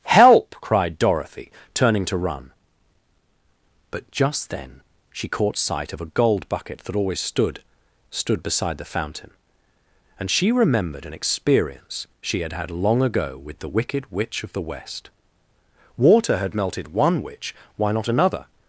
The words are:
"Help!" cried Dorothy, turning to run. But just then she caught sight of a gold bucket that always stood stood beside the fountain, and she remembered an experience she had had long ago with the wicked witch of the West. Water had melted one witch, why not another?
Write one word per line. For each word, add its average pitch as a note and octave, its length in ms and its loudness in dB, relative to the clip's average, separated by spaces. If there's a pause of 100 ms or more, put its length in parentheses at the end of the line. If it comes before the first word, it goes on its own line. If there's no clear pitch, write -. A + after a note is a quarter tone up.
"Help!" A#3 580 8
cried F2 360 0
Dorothy, E2 540 0 (220)
turning G#2+ 320 2
to F#2 120 -2
run. C#2+ 340 -4 (1400)
But F2+ 180 -10
just - 400 -2
then C2 320 -12 (320)
she - 140 -8
caught - 300 -2
sight D2 360 -6
of - 80 -12
a D#2+ 60 -8
gold A2 420 0
bucket - 360 -8
that F#2 100 -8
always F#2+ 240 -2
stood - 420 -4 (520)
stood G2 300 -4
beside E2 340 -4
the D#2+ 80 -12
fountain, D#2 460 -8 (880)
and G2 100 -6
she G3+ 220 2
remembered G#2+ 540 0
an D2+ 80 -12
experience - 920 -2 (120)
she - 220 -4
had D#2+ 100 -6
had E2 200 -8
long G2+ 320 2
ago E2 360 -2
with D2 200 -14
the D#2 100 -10
wicked A#2+ 440 -4
witch G2+ 300 -6
of F#2+ 120 -12
the G2 80 -4
West. - 480 -12 (840)
Water D3 420 4
had F#2+ 180 -4
melted F2+ 380 -4
one C#3+ 280 2
witch, - 320 -12 (220)
why G#2 160 0
not A2 160 -2
another? C3+ 400 0 (200)